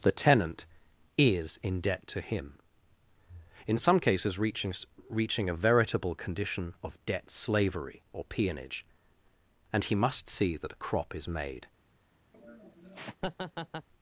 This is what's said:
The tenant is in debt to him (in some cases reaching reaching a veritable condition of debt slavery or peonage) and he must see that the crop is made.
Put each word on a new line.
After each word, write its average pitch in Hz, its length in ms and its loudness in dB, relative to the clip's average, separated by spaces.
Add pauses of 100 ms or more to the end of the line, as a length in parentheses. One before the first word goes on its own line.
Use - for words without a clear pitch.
The 98 80 6
tenant 104 540 4 (500)
is 95 460 2
in 92 180 -2
debt 92 280 -2
to - 140 -6
him 71 360 -6 (1080)
(in 110 100 2
some 175 220 6
cases 95 400 2
reaching 104 340 -2 (380)
reaching 110 360 0
a 90 60 0
veritable 104 640 2
condition 90 640 -6
of - 240 -10
debt - 240 -4
slavery 92 720 0 (100)
or 87 120 -8
peonage) 73 600 -4 (880)
and 104 120 2
he - 120 0
must 110 320 0
see 85 300 2
that - 140 -10
the - 80 -14
crop - 400 -4
is 76 100 -8
made. 73 400 -6 (2250)